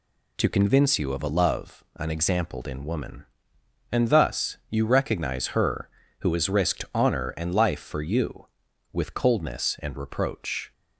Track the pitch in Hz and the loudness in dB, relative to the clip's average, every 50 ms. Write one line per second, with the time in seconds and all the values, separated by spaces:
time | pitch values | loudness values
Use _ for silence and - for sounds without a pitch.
0 | _ _ _ _ _ _ _ - - 101 - 98 101 101 127 135 143 139 - - | _ _ _ _ _ _ _ 0 0 2 4 4 4 6 6 4 4 4 2 -2
1 | 76 67 65 67 71 73 76 87 87 80 65 53 50 - - - _ _ _ - | -2 -2 -2 -2 -2 0 2 4 4 4 2 0 -6 -12 -20 -20 _ _ _ -6
2 | 78 80 80 80 - - 92 90 85 - - 64 - 71 65 67 69 76 82 80 | -4 -4 -2 -2 0 0 0 0 0 -2 -6 -8 -6 -6 -8 -6 -6 -4 -4 -4
3 | 64 53 - 62 - _ _ _ _ _ _ _ _ _ _ _ _ _ - 120 | -6 -8 -12 -16 -18 _ _ _ _ _ _ _ _ _ _ _ _ _ 0 0
4 | 120 113 143 156 113 67 - - - - - _ _ _ 113 110 110 110 123 135 | 2 4 4 4 4 4 0 -6 -6 -8 -8 _ _ _ 0 0 2 4 2 2
5 | 131 - 110 85 78 65 65 65 - - - 113 101 69 60 - - _ _ _ | 2 0 -2 -2 0 -2 -2 -4 -6 -2 0 0 0 0 0 -4 -10 _ _ _
6 | _ _ _ _ - 92 82 85 78 - 95 104 90 - - - - - - 113 | _ _ _ _ 0 0 0 2 0 2 2 2 2 0 -2 -6 -8 -4 0 0
7 | 123 131 85 65 64 67 - - 85 87 90 104 113 101 76 - - - - 76 | 2 2 2 0 -4 -4 -6 -4 -4 0 2 4 4 2 2 -4 -8 -8 -6 -6
8 | 78 80 101 127 - - - - - _ _ _ _ _ _ _ _ _ - 87 | -2 0 0 0 0 -2 -4 -12 -20 _ _ _ _ _ _ _ _ _ -4 -4
9 | 80 - - - - 127 120 101 80 69 58 57 - - - - - 73 65 69 | -4 -2 -4 0 2 2 2 2 -2 -4 -6 -4 -4 -6 -6 -4 -8 -8 -6 -6
10 | 69 - - - 98 67 - _ - - - - - - _ _ _ _ _ | -8 -8 -4 -4 -4 -4 -4 _ -10 -8 -8 -8 -8 -12 _ _ _ _ _